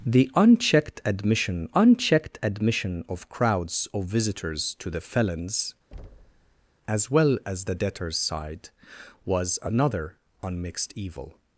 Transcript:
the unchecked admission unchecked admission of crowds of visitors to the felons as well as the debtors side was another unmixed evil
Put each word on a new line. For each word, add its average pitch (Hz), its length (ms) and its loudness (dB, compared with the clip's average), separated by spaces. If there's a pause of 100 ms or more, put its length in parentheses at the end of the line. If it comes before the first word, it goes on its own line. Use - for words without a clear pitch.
the 127 300 4
unchecked 208 680 6
admission 101 680 -2
unchecked 220 680 4
admission 104 680 -2
of 90 180 -8
crowds 98 640 -2
of 98 140 -4
visitors 95 760 -4
to 92 100 -8
the 82 120 -6
felons 98 720 -4 (1120)
as 107 240 -2
well 147 340 4
as 95 200 -8
the 95 100 -2
debtors 90 420 -4
side 78 520 -8 (540)
was 90 380 -2
another 107 540 -2 (260)
unmixed 87 540 -8
evil 78 420 -10 (200)